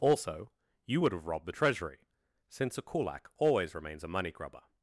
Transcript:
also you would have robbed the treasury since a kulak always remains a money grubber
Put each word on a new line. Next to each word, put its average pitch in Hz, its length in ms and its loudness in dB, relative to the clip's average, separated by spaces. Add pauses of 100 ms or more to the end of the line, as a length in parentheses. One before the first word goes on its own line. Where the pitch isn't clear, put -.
also 120 500 2 (340)
you 135 140 0
would 156 160 4
have 80 140 -6
robbed 82 180 -4
the 87 140 -8
treasury 98 480 0 (400)
since - 300 -4
a 139 40 -6
kulak 90 560 -4
always 110 380 4
remains 78 280 -10
a - 40 -10
money 87 240 -2
grubber 71 320 -14 (200)